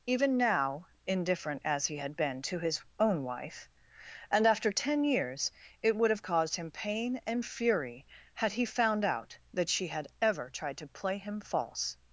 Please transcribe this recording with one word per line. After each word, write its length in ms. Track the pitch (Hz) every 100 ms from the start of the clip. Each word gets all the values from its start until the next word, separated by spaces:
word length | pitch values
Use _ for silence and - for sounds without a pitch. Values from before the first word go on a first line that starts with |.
| -
Even 280 | 247 277
now, 520 | 254 240 170 139 143 - _
indifferent 560 | - 190 175 180 156 143
as 220 | 151 143
he 120 | - 147
had 180 | 143
been 260 | 147 147 127
to 160 | - 175
his 240 | 165 156 - -
own 240 | 220 170
wife, 460 | 127 123 147 - - _ - - - - -
and 160 | 214 220
after 240 | 214 220
ten 320 | - 269 294
years, 480 | 294 240 127 135 - - - -
it 120 | 220
would 140 | 214 226
have 140 | 214
caused 320 | - 170 160
him 160 | - 165
pain 500 | - 208 214 240 254 -
and 180 | 240
fury 640 | 233 - 233 196 127 120 - - -
had 180 | - 214
he 120 | 220
found 400 | 240 - 226 214
out 320 | 202 120 113 - _
that 160 | 185 170
she 200 | - 175
had 180 | 151 147 _
ever 300 | 220 170 127
tried 260 | - 147 135
to 100 | 151
play 320 | - 190 196
him 220 | 202 208
false. 560 | - 165 117 - - - _